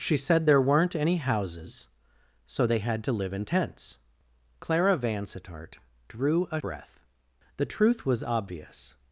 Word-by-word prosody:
She 155 - +2
said 160 +3 +3
there 140 -3 +7
weren't 155 +6 +3
any 165 +4 +2
houses, 100 - -4 0.6
so 120 - 0
they 115 -1 +2
had 110 0 -3
to 135 - 0
live 95 -4 -3
in 100 +1 -3
tents." 175 - -2 0.6
Clara 175 +3 +3
VanSittart 95 - -6 0.3
drew 150 +9 0
a 155 -1 -2
breath. - - -9 0.6
The - - 0
truth 225 -1 +1
was 125 -3 +2
obvious. 90 - -5
130 Hz, 145 wpm, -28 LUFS, 100-160 Hz, 0.6 s, there